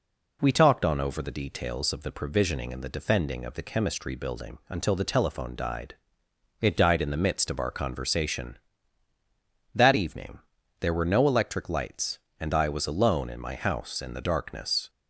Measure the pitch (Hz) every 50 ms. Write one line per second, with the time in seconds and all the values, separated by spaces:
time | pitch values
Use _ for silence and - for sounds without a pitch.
0 | _ _ _ _ _ _ _ _ - 139 135 - 160 147 123 - - 82 76 69
1 | 69 69 67 78 71 69 62 71 69 69 - - - 60 60 64 71 - - 69
2 | - 78 - - 76 73 73 101 101 85 82 65 60 60 64 64 65 65 - 76
3 | - - 113 98 80 67 64 62 62 60 - - - - - 117 110 85 - -
4 | - 69 65 64 69 65 62 57 57 - - - _ _ - 85 - 110 98 87
5 | 95 - - 135 104 73 - - 64 60 60 58 62 58 58 58 58 - - _
6 | _ _ _ _ _ _ _ _ _ _ _ _ - 107 85 - 92 85 87 76
7 | 78 73 73 76 92 95 80 - - - 71 65 64 64 - - 73 65 62 64
8 | 65 - - 85 78 78 - - 64 60 62 - _ _ _ _ _ _ _ _
9 | _ _ _ _ _ _ _ _ _ _ _ _ _ _ _ - 120 131 135 113
10 | 90 78 - - - - - - _ _ _ _ _ _ _ _ - 87 85 85
11 | 82 85 95 113 139 147 127 120 107 - - 95 - - 85 76 64 - - -
12 | - - - _ _ _ _ _ 80 78 78 80 78 76 73 73 - 73 73 90
13 | 113 113 87 73 64 60 58 60 60 62 65 - - 101 73 58 - - - -
14 | 65 64 60 64 - 87 82 69 - - - 53 - - - - - - _ _
15 | _